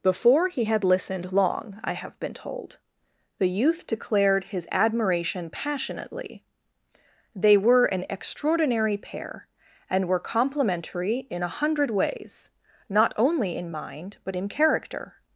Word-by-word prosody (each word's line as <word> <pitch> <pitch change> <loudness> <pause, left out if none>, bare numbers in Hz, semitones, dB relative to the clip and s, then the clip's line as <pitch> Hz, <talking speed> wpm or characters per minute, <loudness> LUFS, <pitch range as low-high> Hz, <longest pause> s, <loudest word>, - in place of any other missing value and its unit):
Before 240 - +5
he 300 -10 -2
had 215 -1 0
listened 185 0 +1
long, 200 +2 0
I - - -2
have - - -10
been - - -5
told, - - -9 0.6
the 185 - +3
youth 280 - +1
declared 200 -3 +2
his 185 -4 -4
admiration 185 -6 +1
passionately. 290 - -6 0.9
They 205 +1 +6
were 245 +5 +6
an 185 -1 -1
extraordinary 235 - 0
pair - - -10 0.4
and 190 0 +1
were 185 0 +2
complementary 225 - -1
in 175 0 -4
a 175 - 0
hundred 295 - 0
ways, 340 - -1 0.4
not 215 +3 +4
only 235 - +1
in 170 -1 -6
mind, 160 +4 -9
but 190 - -5
in 190 +3 -3
character. 310 +7 0
210 Hz, 135 wpm, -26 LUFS, 185-260 Hz, 0.9 s, They